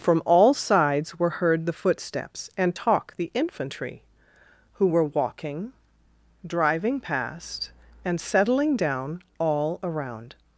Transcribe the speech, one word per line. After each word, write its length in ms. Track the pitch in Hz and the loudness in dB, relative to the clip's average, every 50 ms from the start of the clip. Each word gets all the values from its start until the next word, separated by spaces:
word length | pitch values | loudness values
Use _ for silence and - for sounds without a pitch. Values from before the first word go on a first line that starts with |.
From 220 | - - 165 165 - | 4 2 2 2 4
all 300 | - 170 175 202 247 285 | 4 6 8 8 6 6
sides 640 | - - - 208 185 151 143 143 147 156 - - - | 2 0 2 4 4 4 4 2 0 -2 -4 -4 -2
were 100 | 175 170 | -2 -2
heard 380 | - - 180 170 165 165 160 | 0 0 0 0 0 2 0
the 40 | 170 | -4
footsteps 800 | 160 - - 190 160 - - - - 139 - - _ - - - _ | -6 0 0 0 0 0 -4 -8 -8 -8 -8 -8 _ -16 -16 -12 _
and 180 | - 185 175 180 | 0 0 0 0
talk 420 | - - 240 208 151 - - - | 0 0 2 2 2 0 -6 -8
the 140 | - 170 - _ | -8 -8 -4 _
infantry, 680 | 247 311 339 - - 131 139 - - 139 123 - - _ _ _ _ _ _ _ _ _ _ _ _ _ _ _ | -2 -2 -2 -4 -8 -8 -8 -6 -8 -10 -10 -10 -14 _ _ _ _ _ _ _ _ _ _ _ _ _ _ _
who 120 | _ 202 180 | _ 0 2
were 140 | 160 170 | 4 2
walking, 720 | 160 147 - 156 135 117 - - - 147 143 156 202 254 _ _ _ _ _ _ _ _ _ _ _ _ _ _ - | 0 2 0 -2 -2 -2 -4 -8 -10 -8 -8 -8 -10 -12 _ _ _ _ _ _ _ _ _ _ _ _ _ _ -12
driving 540 | 165 170 170 160 151 160 165 185 233 277 269 | -4 0 2 2 2 2 0 -2 -2 -2 -4
past, 720 | - - 156 131 120 117 156 165 - - - - - - - - - - - - - | -4 -4 -4 -2 -2 -4 -8 -12 -14 -14 -12 -12 -12 -12 -14 -20 -20 -20 -20 -8 -4
and 160 | 180 175 165 | -4 -4 -4
settling 560 | - - - 190 202 220 247 262 294 311 285 | -4 2 2 2 4 4 2 2 2 0 0
down 460 | 226 185 147 135 131 131 143 165 180 _ _ _ _ | 0 0 -2 -2 -2 -4 -6 -8 -10 _ _ _ _
all 400 | 165 160 151 147 151 156 175 185 - | 0 0 0 0 0 -2 -4 -4 -6
around. 500 | 175 160 156 139 127 117 110 117 123 - _ _ _ _ | -6 -4 -4 -6 -6 -8 -10 -12 -16 -20 _ _ _ _